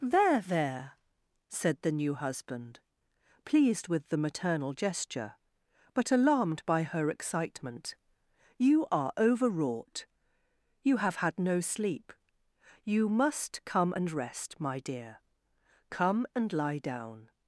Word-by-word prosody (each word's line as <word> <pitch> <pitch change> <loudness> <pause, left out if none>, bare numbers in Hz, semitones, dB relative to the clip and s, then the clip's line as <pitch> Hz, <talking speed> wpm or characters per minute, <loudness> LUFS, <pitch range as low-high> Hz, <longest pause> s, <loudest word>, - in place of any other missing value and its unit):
"There, 330 - +5
there," 140 -8 -2 0.5
said 160 -5 0
the 160 - +2
new 150 -1 -1
husband, 130 -3 -7 0.7
pleased 280 -10 +4
with 165 -4 -2
the 160 - -1
maternal 155 -1 -1
gesture, 185 +5 -4 0.6
but 250 -1 0
alarmed 255 - +4
by 165 -1 +3
her 160 -1 -1
excitement, 155 -9 -6 0.6
"you 290 +4 +5
are 135 -4 +1
overwrought. 225 - +1 0.7
You 275 -2 +4
have 200 -5 0
had 170 -2 0
no 180 -1 +1
sleep. 205 +3 -3 0.7
You 215 0 +2
must 280 +8 +1
come 180 -2 +1
and 180 -1 -2
rest, 135 0 -6
my 135 -2 -3
dear. 120 -5 -10 0.7
Come 190 +8 +1
and 225 -5 -1
lie 145 -2 -1
down. 115 -5 -9
170 Hz, 120 wpm, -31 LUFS, 140-225 Hz, 0.7 s, There